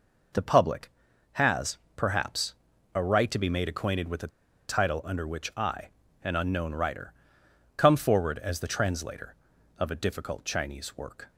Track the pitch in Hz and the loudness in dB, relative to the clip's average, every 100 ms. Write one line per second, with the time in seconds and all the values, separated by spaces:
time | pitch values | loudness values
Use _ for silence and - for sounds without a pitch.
0 | _ _ _ - - 135 82 - - _ | _ _ _ -4 6 6 6 -4 -10 _
1 | _ _ _ - 139 71 78 - _ - | _ _ _ 2 2 2 -4 -10 _ -4
2 | 104 92 - - - - _ _ _ 98 | 0 0 -2 -4 -6 -8 _ _ _ -2
3 | 90 104 117 104 95 90 87 80 107 92 | 2 4 4 0 0 0 -2 -2 -2 -2
4 | 85 85 85 _ _ _ - - 95 78 | -2 -6 -8 _ _ _ -4 0 2 0
5 | 90 92 80 82 - - 101 - - _ | -4 -4 -4 -6 -8 -4 -4 -4 -12 _
6 | _ _ 101 85 90 92 82 76 82 52 | _ _ -4 -2 0 -2 -2 -2 -4 -4
7 | - _ _ _ _ _ _ - 151 151 | -14 _ _ _ _ _ _ 6 6 6
8 | - 101 85 73 95 87 - - 101 85 | 4 4 2 -4 -4 -4 -4 -2 0 -2
9 | - - - - _ _ _ - 82 78 | -6 -12 -16 -18 _ _ _ -6 -4 -2
10 | 95 - - 58 - 90 71 69 - - | -2 -4 -8 -8 -4 -4 -4 -8 -12 -10
11 | 69 - - | -12 -12 -20